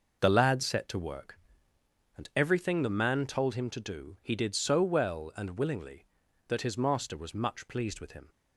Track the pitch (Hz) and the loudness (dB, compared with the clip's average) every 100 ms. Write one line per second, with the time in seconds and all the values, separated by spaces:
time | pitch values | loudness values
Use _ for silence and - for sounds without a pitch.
0 | _ _ 95 101 131 131 - 110 - 98 | _ _ 6 8 6 2 0 -2 -2 -6
1 | 80 69 - - _ - _ _ _ _ | -4 -8 -14 -20 _ -20 _ _ _ _
2 | _ - - 143 147 180 180 175 123 101 | _ -18 -4 0 2 2 2 0 2 2
3 | 117 135 139 - 135 120 123 127 107 80 | 2 2 0 0 0 0 -4 -6 -8 -10
4 | 71 92 - 113 110 - - 147 185 165 | -10 -12 -6 -2 0 -2 2 2 4 2
5 | 110 82 78 - 101 90 151 120 69 69 | 0 -2 -8 -8 -6 -2 -2 -2 -8 -16
6 | _ _ _ _ _ 117 127 110 131 139 | _ _ _ _ _ -2 -2 0 0 0
7 | - 78 80 104 117 - - 123 113 - | -2 -8 -8 -4 -4 -4 -8 -4 -4 -6
8 | 73 76 67 _ _ | -12 -14 -18 _ _